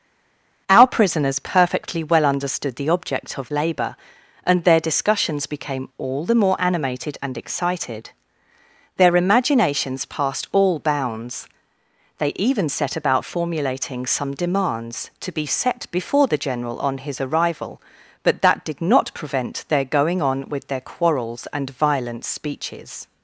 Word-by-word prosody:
Our 235 +7 +10
prisoners 155 - +2
perfectly 175 +1 +1
well 160 -1 +3
understood 140 -2 -1
the 140 +2 -4
object 175 -3 -2
of 135 0 -7
labour, 150 +2 -2 0.5
and 180 -2 +2
their 165 -2 +7
discussions 160 -2 +1
became 135 -2 -6
all 135 +4 -4
the 235 - +2
more 195 -5 +4
animated 150 -6 -2
and 135 -2 -5
excited. 165 -7 -4 0.8
Their 180 -1 +6
imaginations 190 - +3
passed 140 -2 -3
all 195 -5 +3
bounds. 125 -6 -3 0.7
They 145 -1 -1
even 205 - +1
set 145 -1 0
about 135 -5 +1
formulating 135 -7 -3
some 140 +2 0
demands 165 -9 -2
to 185 - -6
be 155 -2 -3
set 250 - 0
before 275 +11 +2
the 150 - 0
General 120 -4 -4
on 135 -1 -1
his 140 0 -7
arrival, 160 +5 -1 0.4
but - - +2
that - - +4
did 155 -3 -7
not 200 +11 +3
prevent 135 -5 -5
their 145 -3 +2
going 155 +6 +1
on 135 0 -1
with 145 -2 -6
their 130 -2 -4
quarrels 130 -8 -2
and 140 -2 -4
violent 130 -4 -1
speeches. 150 -1 -6
150 Hz, 140 wpm, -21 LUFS, 135-175 Hz, 0.8 s, Our